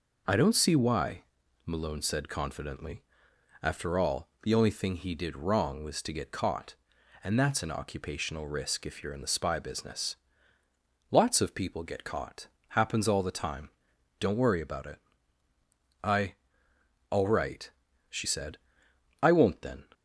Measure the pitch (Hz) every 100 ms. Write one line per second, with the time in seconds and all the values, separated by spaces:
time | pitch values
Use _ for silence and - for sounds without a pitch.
0 | _ _ - 98 185 233 - 156 117 113
1 | 69 92 _ _ _ _ - 82 78 76
2 | - 76 73 - 71 - 73 67 80 -
3 | _ _ _ _ _ - - - 85 90
4 | 76 65 - _ 107 110 110 - 95 87
5 | 92 80 85 69 82 107 76 67 76 76
6 | - 76 69 - 104 60 - - _ _
7 | _ - 90 113 143 139 85 65 - 80
8 | - 73 - 78 73 73 67 - 76 -
9 | 73 71 64 - 87 78 67 - - -
10 | - - _ _ _ _ _ _ _ _
11 | _ 127 233 - 92 - 92 82 82 -
12 | - 73 64 - - _ _ - 110 113
13 | 104 101 92 - 85 69 78 _ _ _
14 | _ _ 98 107 127 90 73 69 71 71
15 | _ _ _ _ _ _ _ _ _ _
16 | 101 101 98 - _ _ _ _ _ _
17 | _ 101 98 107 69 - - _ _ _
18 | _ - - - 67 - _ _ _ _
19 | _ _ 160 170 113 - 65 67 - _